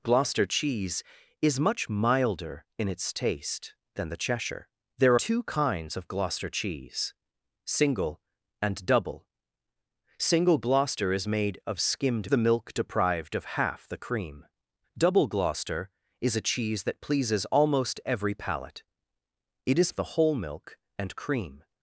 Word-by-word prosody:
Gloucester 125 +4 +3
cheese 110 - 0 0.4
is 150 -3 +4
much 220 +10 +2
milder 115 -2 +1
in 110 - 0
its 95 - -3
taste 70 - -3 0.2
than 80 - -5
the 85 - -7
Cheshire. 120 -3 -2 0.3
There 130 -2 +7
two 230 - +2
kinds 110 - -1
of 95 - -8
Gloucester 95 -1 -2
cheese, - - -3 0.5
single 140 - +1 0.4
and 100 -2 -1
double. - - +1 0.9
Single 170 -1 +5
Gloucester 130 -7 +2
is 95 0 -1
made 105 -2 -1
of - - -4
skimmed 120 -5 +1
the 140 - +4
milk 115 -1 +2
deprived 85 -4 0
of - - -5
half - - -1
the - - -7
cream; 85 -12 -6 0.5
Double - - +5
Gloucester 95 - -2 0.3
is 120 -2 +1
a 110 - -1
cheese 110 -5 0
that - - -4
pleases 120 -9 0
almost 140 -5 +3
every 105 -5 -1
palate: - - -6 0.8
it 130 +6 +2
is 180 0 +4
of - - -6
the - - -5
whole 160 -1 +5
milk 80 - -8 0.2
and 95 -2 -5
cream. 95 - -4
115 Hz, 140 wpm, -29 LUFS, 95-135 Hz, 0.9 s, There